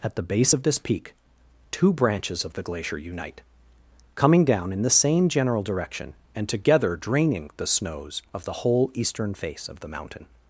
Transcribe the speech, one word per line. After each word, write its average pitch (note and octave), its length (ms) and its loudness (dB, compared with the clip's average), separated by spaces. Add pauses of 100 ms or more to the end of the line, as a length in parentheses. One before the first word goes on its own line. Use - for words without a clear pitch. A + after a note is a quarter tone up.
At A2+ 120 -4
the G2 80 -2
base G#2 300 4
of C3 120 2
this D3 140 2
peak - 360 -4 (560)
two F#3+ 220 4
branches G#2+ 520 0
of E2+ 100 -8
the G2 80 -6
glacier E2+ 360 -6
unite, E2 440 -10 (720)
coming D#3+ 300 6
down F#2+ 280 2
in F#2+ 100 -2
the B2+ 80 2
same E3 380 4
general B2+ 340 0
direction F#2 520 -6 (200)
and G#2+ 140 -4
together A2+ 480 2
draining G#2+ 600 -2
the - 100 -6
snows D#2 560 -4 (100)
of - 120 -10
the F#2 80 -6
whole B2 420 2
eastern A2 400 -4
face - 340 -10
of - 120 -16
the E2 80 -12
mountain. D2+ 380 -12 (240)